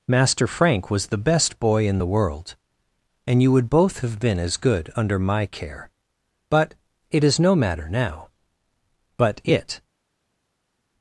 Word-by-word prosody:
Master 130 Hz, +1 st, +3 dB
Frank 170 Hz, -, +1 dB
was 100 Hz, -2 st, -2 dB
the 110 Hz, -, -3 dB
best 155 Hz, +9 st, +1 dB
boy 110 Hz, -2 st, +1 dB
in 100 Hz, -1 st, -1 dB
the 90 Hz, -, -2 dB
world, 90 Hz, -5 st, -3 dB, 0.7 s
and 125 Hz, 0 st, +3 dB
you 130 Hz, 0 st, +5 dB
would 130 Hz, -3 st, +3 dB
both 170 Hz, +8 st, +2 dB
have 115 Hz, -4 st, -5 dB
been 105 Hz, -5 st, -1 dB
as 85 Hz, +1 st, -2 dB
good 100 Hz, -, -1 dB
under 105 Hz, -4 st, -1 dB
my 100 Hz, +2 st, -1 dB
care, 100 Hz, -, -13 dB, 0.6 s
but 155 Hz, +1 st, +1 dB, 0.4 s
it 155 Hz, -2 st, +2 dB
is 145 Hz, +1 st, +4 dB
no 185 Hz, +4 st, +5 dB
matter 90 Hz, -, -2 dB
now!" 95 Hz, -, -4 dB, 0.9 s
"But -, -, 0 dB
it -, -, -1 dB
110 Hz, 155 wpm, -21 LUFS, 95-130 Hz, 0.9 s, you